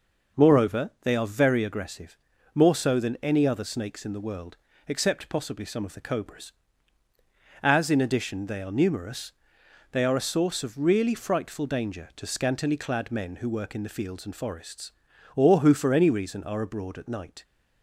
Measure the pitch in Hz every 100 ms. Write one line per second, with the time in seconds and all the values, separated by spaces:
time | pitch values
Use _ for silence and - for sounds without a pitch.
0 | _ _ _ - 156 139 110 107 170 _
1 | 127 120 110 104 139 123 107 104 92 -
2 | 82 _ _ _ _ 147 165 156 143 127
3 | 117 123 147 147 143 117 104 123 107 -
4 | 110 101 107 95 87 - _ _ - 143
5 | 196 - - 160 - 110 104 117 98 -
6 | - 123 98 - - _ _ _ _ _
7 | _ _ _ _ _ - 143 147 156 143
8 | 127 123 - 95 101 101 95 107 185 123
9 | 87 123 - _ _ _ _ - _ 131
10 | 127 131 - 165 175 - 123 127 156 208
11 | 233 226 - 175 - - 139 131 110 90
12 | 80 - 101 - 131 131 147 147 - 120
13 | - 117 90 92 117 110 101 107 104 -
14 | 95 92 104 - 123 82 - - - _
15 | _ _ - - 139 185 147 143 135 139
16 | 175 107 95 101 90 107 107 110 92 92
17 | 87 113 87 - _ _ _ _